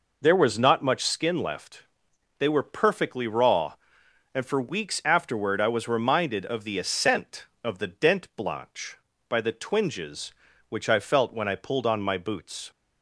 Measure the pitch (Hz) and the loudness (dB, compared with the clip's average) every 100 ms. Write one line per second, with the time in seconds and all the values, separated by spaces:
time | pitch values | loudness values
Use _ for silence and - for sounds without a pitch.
0 | _ _ 147 185 135 101 131 156 135 120 | _ _ 4 6 4 6 4 4 2 0
1 | - - 160 175 85 73 - - _ _ | -2 -2 -2 -2 -4 -6 -12 -20 _ _
2 | _ _ _ _ 143 147 - - 214 - | _ _ _ _ 0 0 -2 2 2 2
3 | 160 127 117 110 123 92 78 - _ _ | -4 -4 -4 4 4 4 0 -8 _ _
4 | _ _ _ 135 127 139 120 185 202 - | _ _ _ -8 -2 -4 -2 -6 -6 -4
5 | 151 165 - 113 101 98 107 117 113 113 | 2 2 2 -4 -2 0 0 0 -2 -2
6 | 120 156 165 107 92 113 104 95 85 - | 2 2 0 -4 -6 -8 -6 -6 -4 0
7 | 135 254 - - - _ 117 90 101 90 | 2 0 -4 -20 -20 _ -8 -6 -8 0
8 | 151 190 - - 92 71 - - - - | 2 2 -6 -6 -6 -6 -12 -14 -14 -16
9 | _ _ _ 117 113 110 - 208 190 101 | _ _ _ -2 -2 -6 -4 -2 -2 -4
10 | 76 73 - _ _ _ _ 113 - 110 | -10 -10 -14 _ _ _ _ -6 2 0
11 | - 143 117 113 104 95 - 135 117 110 | 4 2 2 -2 -4 -4 -4 -2 0 0
12 | 98 95 87 98 - - - _ _ _ | 0 -2 -4 -8 -10 -14 -14 _ _ _